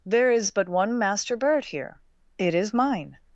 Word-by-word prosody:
"There 235 +6 +3
is 230 -4 +2
but 200 -2 -1
one 190 +6 0
Master 205 +3 0
bird 285 +3 +1
here. - - -10 0.4
It 175 -3 +1
is 205 +6 0
mine!" 255 +3 -1
220 Hz, 180 wpm, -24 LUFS, 195-245 Hz, 0.4 s, There